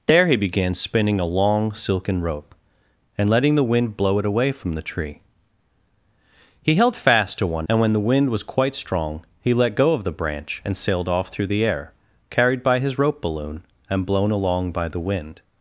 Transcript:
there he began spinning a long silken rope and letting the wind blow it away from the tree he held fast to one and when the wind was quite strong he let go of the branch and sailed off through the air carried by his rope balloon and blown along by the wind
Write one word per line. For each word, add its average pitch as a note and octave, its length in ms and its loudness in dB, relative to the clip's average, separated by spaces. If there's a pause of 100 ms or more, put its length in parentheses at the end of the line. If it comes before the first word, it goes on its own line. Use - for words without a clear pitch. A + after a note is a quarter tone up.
there F3 200 6
he D3+ 80 4
began F#2 380 0
spinning G#2 460 0
a F2+ 60 0
long G#2 480 0
silken F#2+ 480 -2
rope D#2+ 340 -6 (640)
and G#2 120 0
letting C3 260 2
the C#3 140 2
wind A#2+ 260 0
blow G2 220 2
it G2+ 80 -2
away A#2 260 0
from F2+ 220 -6
the D#2+ 80 -6
tree D2+ 400 -10 (1400)
he D#3 140 2
held A#3 200 4
fast A2+ 420 2
to G2+ 100 0
one D#2+ 220 -2
and A2+ 120 2
when A2 120 2
the G#2+ 80 2
wind C3 300 2
was G#2+ 120 -2
quite C3+ 320 -2
strong D#2+ 500 -4 (160)
he A#2+ 140 0
let A#2+ 200 2
go D3+ 180 2
of A2 120 -4
the F2 80 -2
branch D2+ 520 -6
and G2+ 120 -2
sailed F2+ 320 -2
off F2+ 200 0
through G2+ 200 -4
the G#2 160 0
air D#2 280 -4 (380)
carried B2 320 0
by B2+ 180 2
his C3+ 180 -2
rope C#3+ 220 0
balloon D#2 460 -6 (240)
and F#2+ 160 0
blown G2 260 2
along F2+ 400 0
by E2+ 160 -4
the E2+ 120 -4
wind E2 420 -6 (180)